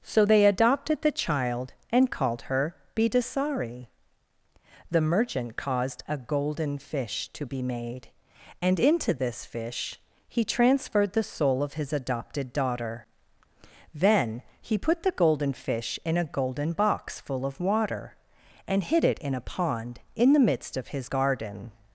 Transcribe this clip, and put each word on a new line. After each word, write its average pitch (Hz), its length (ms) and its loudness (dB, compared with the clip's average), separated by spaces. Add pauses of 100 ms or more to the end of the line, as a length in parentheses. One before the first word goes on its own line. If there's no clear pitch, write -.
So 214 220 4
they 208 200 6
adopted 226 560 2
the 302 100 4
child 127 600 -2 (180)
and 254 200 4
called 127 320 -2
her 139 320 -2 (200)
Bidasari. 226 920 -2 (1000)
The 165 120 2
merchant 156 540 0
caused 131 520 -4
a 151 100 -4
golden 143 600 -2
fish - 560 -6
to - 120 -6
be 131 160 -6
made, 123 480 -6 (520)
and 185 180 2
into 269 340 4
this 123 320 -4
fish - 540 -8 (280)
he - 160 -2
transferred 240 720 2
the 220 100 2
soul 139 400 0
of 143 100 -6
his 151 200 -4
adopted 131 580 -4
daughter. 123 560 -4 (840)
Then 143 480 2 (180)
he - 180 -2
put 320 260 0
the 381 100 2
golden 147 400 2
fish - 520 -4
in 165 120 0
a 175 80 0
golden 143 480 -2
box - 480 -2
full 131 260 -4
of 139 140 -6
water, 180 560 -2 (500)
and 196 180 0
hid 311 200 2
it 127 160 4
in 139 140 -2
a 131 60 -2
pond 123 600 -4 (160)
in 262 160 6
the 294 80 6
midst 160 360 2
of 127 120 -6
his 135 200 -6
garden. 117 680 -2 (220)